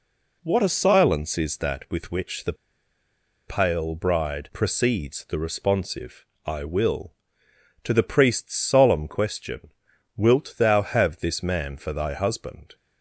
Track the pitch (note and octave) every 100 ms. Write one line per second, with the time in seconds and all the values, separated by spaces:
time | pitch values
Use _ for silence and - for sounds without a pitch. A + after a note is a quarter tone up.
0 | _ _ _ _ D#3+ E3+ F#3 - - F#3+
1 | D3+ D2+ D2+ - D2+ - D2 C2 - E2+
2 | - F2+ - - - D#2+ _ _ _ _
3 | _ _ _ _ _ - F#2 E2+ D#2+ D#2+
4 | F#2 E2+ D2+ D2 D2 - G#2 - B2 A2
5 | C#2+ - - D#2+ D#2+ - G2+ G2 - -
6 | B1 - _ _ - D2+ D2 F2+ A2+ D2
7 | - _ _ _ _ _ _ _ - A2+
8 | - - C3+ - _ - - C3+ C3 D#2+
9 | D#2 - G#2 - - A#1 - _ _ _
10 | _ - A2+ C3 - - A2+ G#2 G2 A#2+
11 | F2+ E2+ E2+ - F2+ F2+ C#2+ C#2 - D2
12 | D2+ C#2 G2 - - - D2 - _ _